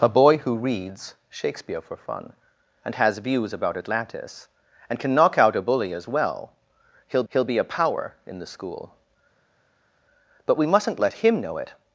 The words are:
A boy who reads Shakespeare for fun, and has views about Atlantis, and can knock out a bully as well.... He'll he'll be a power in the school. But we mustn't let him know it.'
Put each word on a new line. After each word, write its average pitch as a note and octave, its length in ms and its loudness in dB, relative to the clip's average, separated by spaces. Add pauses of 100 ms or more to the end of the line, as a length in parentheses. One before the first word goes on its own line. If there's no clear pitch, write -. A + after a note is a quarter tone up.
A A#2 60 4
boy C3+ 280 6
who C3+ 180 -2
reads G2+ 580 -6 (160)
Shakespeare - 500 -8
for - 160 -12
fun, - 380 -12 (500)
and A#2 120 -8
has G#2+ 240 2
views A2+ 340 -2
about F2+ 240 -4
Atlantis, - 680 -8 (420)
and A#2+ 80 -4
can C3+ 160 -2
knock D#3+ 240 4
out A2 180 6
a G2+ 60 0
bully G#2+ 320 -2
as F2 140 -8
well.... A#2 460 -4 (540)
He'll B2+ 220 0
he'll C3 160 2
be A#2+ 140 0
a G2+ 60 2
power - 500 -2 (140)
in F#2 100 -12
the E2+ 80 -10
school. - 460 -12 (1500)
But B2+ 140 4
we D3+ 80 4
mustn't G3 320 2
let G2+ 160 0
him A3 260 2
know E2 160 -6
it.' C2 160 -8 (220)